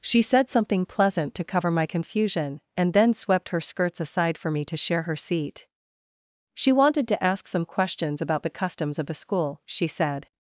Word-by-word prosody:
She 235 -1 +4
said 255 +2 +4
something 210 -6 +1
pleasant 195 -8 0
to 175 - -2
cover 175 0 -1
my 165 -1 +1
confusion, 165 -4 -2 0.2
and 180 -1 +1
then 225 +3 +6
swept 190 -4 0
her 170 - -1
skirts 175 +2 -1
aside 165 +1 0
for 160 - -5
me 150 -1 -2
to 160 +2 -5
share 170 +2 +1
her 160 -1 -4
seat. 155 -2 -3 0.9
She 265 - +3
wanted 280 0 +4
to 210 - 0
ask 185 +1 +1
some 170 -2 -1
questions 165 -5 -2
about 155 -2 -1
the 165 - -3
customs 160 -4 -4
of 155 - -4
the 160 - -5
school, 155 -4 -2
she 170 - 0
said. 145 -2 -2
175 Hz, 195 wpm, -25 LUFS, 160-195 Hz, 0.9 s, then